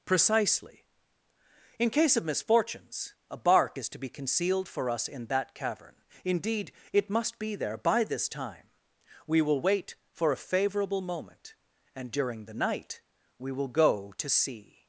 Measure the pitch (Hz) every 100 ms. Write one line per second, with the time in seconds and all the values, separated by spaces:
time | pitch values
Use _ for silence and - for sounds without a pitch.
0 | - 185 - 220 202 - 82 - _ _
1 | _ _ _ _ _ _ _ - 233 285
2 | 320 240 165 139 - 233 214 104 92 -
3 | - _ _ 127 165 185 139 - 117 123
4 | 127 - 135 - 175 190 185 - 127 117
5 | - 135 117 131 135 - 131 110 80 _
6 | _ - 180 180 196 220 180 - - 202
7 | 202 214 226 - 220 196 110 107 165 220
8 | 202 127 - 147 123 85 _ _ _ _
9 | _ - - 160 151 143 170 202 - -
10 | _ - 160 131 - 185 196 202 196 196
11 | 180 175 95 87 - - _ _ _ 131
12 | 123 123 127 113 107 110 190 165 - -
13 | _ _ _ _ 131 135 139 147 156 104
14 | 101 98 143 - - 113 101 _